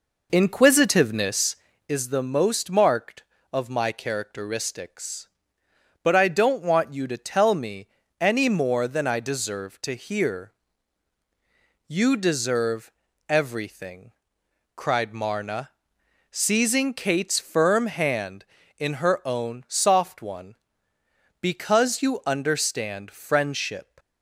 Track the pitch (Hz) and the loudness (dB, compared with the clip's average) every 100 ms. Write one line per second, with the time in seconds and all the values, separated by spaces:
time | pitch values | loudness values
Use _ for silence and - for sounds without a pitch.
0 | _ _ _ 180 190 - 269 277 247 185 | _ _ _ 2 2 6 6 6 4 4
1 | 120 107 98 - - - _ _ - 143 | 2 2 -2 -2 -4 -6 _ _ -6 -6
2 | 123 135 127 139 196 226 - 190 190 117 | -2 -4 -2 0 0 0 -2 4 4 2
3 | - - _ _ _ 135 120 127 113 110 | -4 -20 _ _ _ -6 -4 -2 -2 -4
4 | 123 107 104 - 104 110 - - 90 - | -6 -6 -6 -12 -6 -6 -6 -10 -16 -14
5 | - - - _ _ _ _ _ _ _ | -14 -14 -16 _ _ _ _ _ _ _
6 | 165 180 190 170 233 262 175 165 135 139 | 2 4 4 4 2 2 2 2 0 -6
7 | 131 120 - 196 220 190 113 98 98 _ | -6 -6 -4 2 2 2 -4 -10 -16 _
8 | _ _ 185 233 262 190 131 123 123 147 | _ _ 0 2 2 2 2 0 0 -2
9 | 139 120 117 135 113 101 95 - - 123 | -2 -2 -4 -6 -6 -6 -10 -10 -10 -10
10 | - 208 151 92 101 _ _ _ _ _ | -6 -2 -2 -2 -12 _ _ _ _ _
11 | _ _ _ _ _ _ _ _ _ 160 | _ _ _ _ _ _ _ _ _ 0
12 | 247 254 185 143 120 120 117 113 - _ | 2 2 0 0 0 0 0 -4 -10 _
13 | _ _ - 151 139 117 104 - 92 92 | _ _ 0 0 0 -6 -8 -12 -16 -16
14 | 110 _ _ _ _ _ _ - 147 120 | -20 _ _ _ _ _ _ -8 -2 0
15 | 113 110 107 104 104 110 135 _ _ _ | -2 -4 -4 -4 -6 -8 -10 _ _ _
16 | _ _ _ - - 220 240 262 269 240 | _ _ _ -6 0 2 2 0 -2 -4
17 | 202 170 - - - 160 165 214 233 175 | -2 -2 -2 -6 -2 2 4 2 0 -2
18 | 151 117 98 98 - _ _ _ 147 139 | -2 -2 -6 -12 -20 _ _ _ -6 0
19 | 175 185 131 123 117 123 - - 208 190 | 0 0 -2 -4 -4 -10 -8 0 4 4
20 | 175 - 107 92 92 - _ _ _ _ | 2 -10 -12 -12 -14 -20 _ _ _ _
21 | _ _ _ _ 180 175 - 214 254 - | _ _ _ _ -4 -4 2 4 4 0
22 | 269 254 - 139 139 151 - - 107 98 | -2 -2 -2 -2 -2 -2 -2 -4 -6 -8
23 | 101 - - 147 143 135 - 98 - _ | -14 -20 0 0 0 -4 -6 -8 -14 _
24 | _ _ | _ _